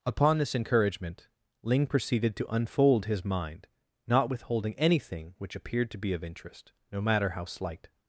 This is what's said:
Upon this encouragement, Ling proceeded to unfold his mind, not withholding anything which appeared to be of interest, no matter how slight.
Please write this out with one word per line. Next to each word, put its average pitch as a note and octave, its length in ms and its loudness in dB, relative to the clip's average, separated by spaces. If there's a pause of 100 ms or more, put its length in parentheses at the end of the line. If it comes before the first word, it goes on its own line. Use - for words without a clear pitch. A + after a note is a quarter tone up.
Upon D3+ 360 2
this C#3+ 160 -2
encouragement, G#2 720 0 (340)
Ling B2+ 240 2
proceeded A#2 520 0
to - 100 -4
unfold A#2 580 2
his G2+ 180 -2
mind, F2 440 -4 (400)
not B2 240 2
withholding A2+ 460 -4
anything A2+ 640 0
which - 180 -10
appeared A#2+ 360 -4
to G#2 60 -10
be F#2+ 160 -2
of E2+ 100 -4
interest, - 480 -14 (180)
no G2+ 120 -6
matter G#2 280 2
how F2 140 -6
slight. - 460 -8 (200)